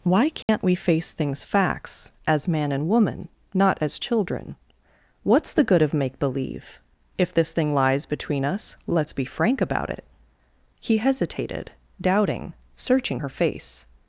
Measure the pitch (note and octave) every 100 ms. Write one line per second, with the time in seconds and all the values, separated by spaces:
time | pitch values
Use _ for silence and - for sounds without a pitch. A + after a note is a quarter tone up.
0 | F3 F#3 D4+ - - A3 F#3 F3+ - D#3+
1 | - - D3 C#3+ - G3+ F3+ - - -
2 | - _ - D#3 F3+ D#3+ D3 C#3 D#3+ A3+
3 | F3+ - - _ _ F#3 G3 - D3+ -
4 | - A#3 F#3 - - C#3 _ _ _ _
5 | _ _ F#3+ C4 - - A#3 F3+ D3+ D3
6 | C3+ - C#3 C3+ B2+ A2+ - - _ _
7 | _ - F3+ - D#3+ - D3+ C#3+ C3 C#3
8 | - C#3+ - C#3 C#3 G3 - - - E3+
9 | D3 - B2+ - F3 C4+ - - - -
10 | _ _ _ _ _ _ _ _ - A3
11 | A#3+ C4+ E3+ - A#2+ - - - _ -
12 | F3+ G3 G#3 A#2+ C#2+ - - - - C4
13 | - B2 C#3 - E3 - - - - -